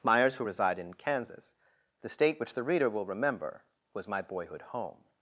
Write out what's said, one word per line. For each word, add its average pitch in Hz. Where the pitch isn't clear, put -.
Myers 123
who 117
reside 95
in 87
Kansas, -
the 113
state 156
which -
the 127
reader 143
will 104
remember 98
was 101
my 98
boyhood 85
home. 107